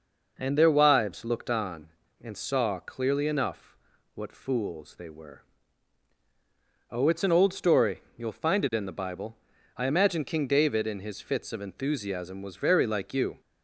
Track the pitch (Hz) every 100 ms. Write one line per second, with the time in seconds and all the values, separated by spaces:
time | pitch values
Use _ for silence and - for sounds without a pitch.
0 | _ _ _ - 135 143 160 147 147 135
1 | 107 - 117 117 - 117 101 80 80 _
2 | _ _ 120 104 - 135 113 92 - -
3 | 131 143 147 151 107 - - _ _ _
4 | _ - 107 - - 127 101 80 76 -
5 | 85 78 78 69 _ _ _ _ _ _
6 | _ _ _ _ _ _ _ _ _ 120
7 | 143 165 190 170 190 190 180 147 110 92
8 | _ - 117 - 156 202 143 113 95 82
9 | 92 90 107 - _ _ _ - 131 160
10 | 202 170 139 160 135 139 151 110 107 101
11 | 104 101 - 127 - 107 98 - 139 143
12 | 101 92 87 95 98 90 147 180 120 107
13 | 95 135 107 78 _ _